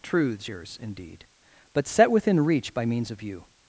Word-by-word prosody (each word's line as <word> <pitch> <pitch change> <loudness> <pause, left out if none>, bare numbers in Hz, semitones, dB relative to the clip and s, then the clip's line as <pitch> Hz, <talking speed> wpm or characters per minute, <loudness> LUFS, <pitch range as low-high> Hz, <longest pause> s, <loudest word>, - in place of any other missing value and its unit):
truths 120 - -2
yours 90 -7 -13
indeed. 95 -7 -15 0.5
But 145 -1 -1
set 225 +2 +5
within 210 -6 +3
reach 150 -3 0
by 125 -2 -4
means 115 0 -3
of 110 -2 -13
you. 100 -5 -12
120 Hz, 180 wpm, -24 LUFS, 105-160 Hz, 0.5 s, set